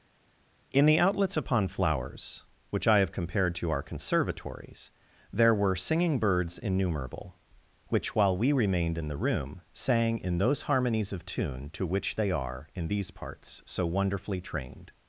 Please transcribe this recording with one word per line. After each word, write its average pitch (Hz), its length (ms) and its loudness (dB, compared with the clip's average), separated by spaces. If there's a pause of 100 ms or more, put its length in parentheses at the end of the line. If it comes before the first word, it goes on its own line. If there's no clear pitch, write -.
(720)
In 143 120 6
the 156 140 6
outlets 190 360 2
upon 113 320 2
flowers - 760 -2 (260)
(which 101 180 0
I 107 120 6
have 95 120 2
compared 90 440 0
to 85 140 -2
our 71 120 0
conservatories) - 1080 -4 (400)
there 117 240 4
were 98 220 4
singing 160 420 2
birds 90 400 2
innumerable, 90 760 -2 (520)
which, - 280 0
while 98 220 4
we 127 160 2
remained 90 440 2
in 76 120 -4
the 73 80 -4
room, 85 420 -2 (140)
sang 117 440 0
in 87 200 -2
those 113 240 2
harmonies 123 500 0
of 92 140 -8
tune 71 480 -4
to 98 120 -2
which 85 300 -2
they 104 160 0
are, 65 420 -4
in 82 140 -4
these 101 240 -2
parts, - 560 -10
so - 180 -4
wonderfully 95 560 -2
trained. 76 520 -10 (160)